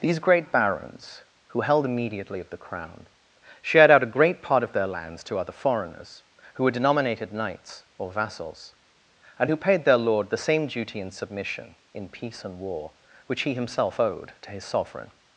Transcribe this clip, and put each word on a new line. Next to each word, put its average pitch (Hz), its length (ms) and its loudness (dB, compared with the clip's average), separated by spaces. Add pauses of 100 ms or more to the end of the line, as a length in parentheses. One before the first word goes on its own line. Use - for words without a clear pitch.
These 165 160 2
great 170 340 2
barons, 101 680 -2 (280)
who 120 120 -2
held 147 240 2
immediately 107 540 -6
of 85 100 -12
the - 80 -12
crown, 85 480 -12 (560)
shared 156 300 10
out 139 100 10
a 117 140 -4
great 165 260 4
part 127 220 2
of 113 100 -8
their 98 140 0
lands 85 380 -10
to 107 120 -6
other 90 140 -4
foreigners, 104 720 -4 (320)
who 127 80 -2
were 131 80 4
denominated 123 600 0
knights 104 520 -8 (160)
or 92 120 -6
vassals, 98 640 -8 (640)
and 131 140 0
who 156 80 0
paid 175 260 2
their 131 140 6
lord 110 320 0
the 110 80 -2
same 156 300 0
duty 110 340 -6
and 95 120 -10
submission, - 640 -10 (180)
in 98 160 -10
peace - 340 -12
and 92 160 -10
war, 85 320 -8 (340)
which - 160 -4
he 139 120 -2
himself 120 440 -2
owed, 95 440 -2
to - 100 -16
his 98 120 -12
sovereign. - 460 -6 (260)